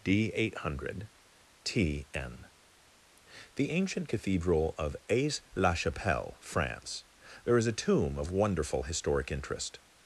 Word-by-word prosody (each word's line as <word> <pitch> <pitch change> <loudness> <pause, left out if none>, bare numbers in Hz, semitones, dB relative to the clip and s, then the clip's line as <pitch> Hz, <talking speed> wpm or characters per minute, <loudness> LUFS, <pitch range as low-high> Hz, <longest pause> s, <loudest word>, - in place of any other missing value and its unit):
D. 105 +4 +4
Eight 110 -3 +1
hundred. 75 -5 -6 0.5
T 75 -2 +1
N 65 -5 -7 1.1
the 140 +2 0
ancient 185 +1 0
cathedral 90 - +1
of 75 -3 -3
Aix 145 +3 +3
la 90 -1 +5
Chapelle, 85 - -1
France, - - -3 0.4
there 120 - +6
is 115 - +4
a 120 - +2
tomb 110 - +2
of 75 - -3
wonderful 95 -1 +1
historic - - 0
interest. - - -4
95 Hz, 125 wpm, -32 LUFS, 80-120 Hz, 1.1 s, there